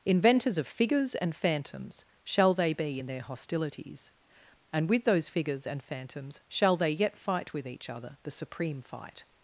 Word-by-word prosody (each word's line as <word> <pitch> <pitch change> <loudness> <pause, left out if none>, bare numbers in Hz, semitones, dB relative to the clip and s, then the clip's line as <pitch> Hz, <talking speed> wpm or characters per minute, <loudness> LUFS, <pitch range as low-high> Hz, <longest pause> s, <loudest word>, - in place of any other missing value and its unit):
Inventors 225 +4 +6
of 155 - 0
figures 265 +2 +1
and 170 -3 -2
phantoms 145 - -2 0.2
shall 190 -2 +5
they 170 -3 +2
be 150 -4 -3
in 135 - -6
their 130 0 -6
hostilities; 145 +4 -6 0.6
and 155 +2 0
with 235 +2 +4
those 180 -10 +4
figures 150 -5 -3
and 140 -2 -6
phantoms 135 +3 -9
shall 190 -3 +4
they 170 -3 +2
yet 210 +7 0
fight 185 -3 -3
with 145 -3 -6
each 125 - -10
other 120 +3 -11
the 150 - -8
supreme 155 -1 -6
fight! - - -14
160 Hz, 170 wpm, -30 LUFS, 140-190 Hz, 0.6 s, Inventors